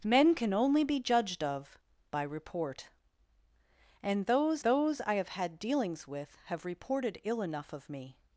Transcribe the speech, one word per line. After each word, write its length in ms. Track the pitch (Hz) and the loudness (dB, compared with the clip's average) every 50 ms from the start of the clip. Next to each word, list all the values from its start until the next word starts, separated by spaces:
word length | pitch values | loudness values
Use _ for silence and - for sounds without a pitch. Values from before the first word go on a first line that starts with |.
| - | 2
Men 300 | 214 233 262 302 330 330 | 4 6 8 8 8 6
can 180 | - 233 214 | 4 2 0
only 320 | 190 208 247 277 285 302 311 | 2 2 4 4 4 4 4
be 160 | 277 294 277 | 2 0 -2
judged 440 | 247 - 240 240 226 190 180 - 151 | 0 2 2 2 2 0 -4 -4 -4
of 340 | 143 139 139 139 - - - _ _ _ _ _ _ | -4 -4 -4 -8 -12 -20 -20 _ _ _ _ _ _
by 140 | - 147 143 | -4 -4 -4
report; 680 | 143 147 156 - - - 175 165 - - - - - _ _ _ _ _ _ _ _ _ _ _ _ _ _ _ _ _ _ _ _ _ _ | -4 -6 -10 -10 -8 -6 -4 -4 -4 -6 -12 -18 -20 _ _ _ _ _ _ _ _ _ _ _ _ _ _ _ _ _ _ _ _ _ _
and 240 | - 202 202 202 190 | -4 -2 -2 -2 2
those 380 | - 240 277 302 311 320 302 | 2 2 4 4 2 0 2
those 400 | - 233 247 285 302 311 302 285 | 2 2 4 4 2 0 0 -2
I 160 | - 214 208 | -2 -2 -2
have 140 | 202 180 - | -2 -2 -4
had 280 | - 190 185 170 165 | -4 -4 -4 -6 -6
dealings 480 | 156 - 226 285 285 233 180 165 156 - | -6 -4 -2 0 0 0 -2 -4 -8 -10
with 320 | - 143 143 147 - - _ - | -10 -10 -10 -10 -12 -16 _ -8
have 180 | - 180 156 - | -8 -8 -6 -6
reported 560 | 180 180 _ - - 269 269 247 226 - - _ | -10 -10 _ -4 -4 -2 -2 -2 -4 -6 -4 _
ill 180 | 208 240 226 | -4 -4 -2
enough 320 | 202 165 156 151 147 - - | -4 -4 -4 -6 -8 -8 -12
of 160 | 143 - - | -12 -10 -10
me. 280 | 143 135 131 135 131 _ _ _ _ | -12 -12 -12 -14 -18 _ _ _ _